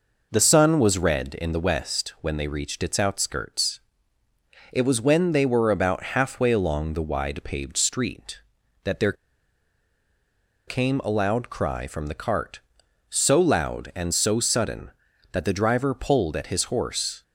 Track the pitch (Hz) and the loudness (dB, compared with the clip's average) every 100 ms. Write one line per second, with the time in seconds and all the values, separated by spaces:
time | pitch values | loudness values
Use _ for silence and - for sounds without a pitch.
0 | _ _ _ 110 - 160 156 160 147 92 | _ _ _ 2 6 8 6 6 4 4
1 | 87 71 65 - 82 82 90 76 - - | 2 0 -2 -6 -4 0 0 -2 -2 -6
2 | - - 82 76 73 73 71 - 87 - | -6 -6 -4 -2 -4 -4 -6 -6 -4 0
3 | 101 - - 67 53 - - - _ _ | -2 -2 -6 -6 -8 -4 -4 -4 _ _
4 | _ _ _ _ _ - - - 127 120 | _ _ _ _ _ -20 -6 -2 0 2
5 | 123 160 180 151 139 120 113 95 92 - | 4 4 4 2 2 4 4 2 2 0
6 | - 127 131 - 123 113 85 76 80 78 | -4 -2 -4 0 2 2 2 0 -2 -4
7 | 78 69 71 71 - 71 69 - - - | -2 -2 -4 -6 -8 -8 -6 -2 -2 -2
8 | 117 - - - _ _ _ _ 98 92 | -4 -6 -18 -20 _ _ _ _ -6 0
9 | 104 - _ _ _ _ _ _ _ _ | 0 0 _ _ _ _ _ _ _ _
10 | _ _ _ _ _ _ _ - 127 135 | _ _ _ _ _ _ _ -2 0 0
11 | - 107 98 117 - - 82 62 67 - | 0 0 0 0 -4 -4 -4 -2 -6 -6
12 | 73 - - 98 - - _ _ _ _ | -6 -6 -2 -2 -4 -14 _ _ _ _
13 | _ - - 147 180 95 67 60 - - | _ -2 4 4 4 2 0 -6 -10 -6
14 | 87 - 107 113 - 123 104 58 - _ | -2 0 0 0 0 0 -2 -6 -14 _
15 | _ _ _ 92 82 92 110 123 135 127 | _ _ _ -4 -2 0 2 2 0 -4
16 | - 139 85 73 - 98 - 123 69 - | 0 2 2 -4 -4 -4 -2 -2 -4 -4
17 | - - _ | -6 -10 _